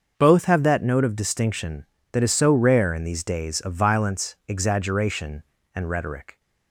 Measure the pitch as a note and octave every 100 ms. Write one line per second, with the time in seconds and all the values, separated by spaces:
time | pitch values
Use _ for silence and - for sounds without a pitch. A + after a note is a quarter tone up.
0 | _ _ D3 F3 - E3+ D3 C#3+ A#2 B2+
1 | C3 G#2+ G2+ - A2+ - E2+ D2+ - _
2 | _ A#2+ A#2+ - D3+ C#3 A#2+ B2+ F#2 E2
3 | E2 E2+ - E2+ D#2+ D#2 F#2+ F2 G#2 A2
4 | G#2 F#2+ - - - G2 G2+ G2+ F#2+ G2
5 | G#2+ - D2+ D2+ _ _ _ F#2 E2+ F2
6 | D#2 C#2 - _ _ _ _